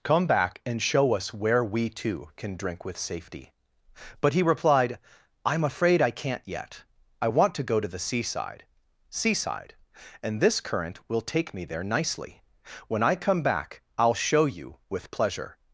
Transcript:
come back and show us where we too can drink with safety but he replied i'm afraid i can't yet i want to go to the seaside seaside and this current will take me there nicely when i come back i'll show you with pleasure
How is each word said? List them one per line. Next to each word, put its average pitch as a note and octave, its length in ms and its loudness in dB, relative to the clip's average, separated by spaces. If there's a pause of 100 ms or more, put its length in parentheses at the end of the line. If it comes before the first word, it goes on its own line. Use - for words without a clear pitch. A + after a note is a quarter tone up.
come E3+ 220 4
back G2+ 400 0
and A#2 160 -2
show C#3 320 4
us F#2+ 180 -2
where A2 320 2
we A2+ 240 0
too G#2+ 480 -6
can G2+ 200 -8
drink F2 280 -6
with F#2 140 -8
safety - 560 -10 (680)
but C#3+ 140 4
he F3 80 4
replied C#3+ 560 4 (480)
i'm D#3 180 2
afraid F3 380 4
i B2+ 80 4
can't B2+ 340 -6
yet - 420 -10 (360)
i A#2 60 2
want D#3 300 4
to C3 140 -4
go A2 100 4
to G2+ 80 -4
the F2+ 100 -8
seaside - 640 -6 (460)
seaside - 640 -4 (480)
and A2 180 -4
this F3 220 4
current F2+ 480 -4
will A2+ 100 2
take E3 320 -2
me F2+ 140 -8
there D#2+ 180 -6
nicely A2 580 -4 (460)
when A2 140 0
i C3+ 120 4
come F3+ 280 0
back G2+ 400 -2 (160)
i'll A#2 160 6
show D3+ 320 2
you E2+ 320 -8 (100)
with - 220 -6
pleasure - 480 -4 (160)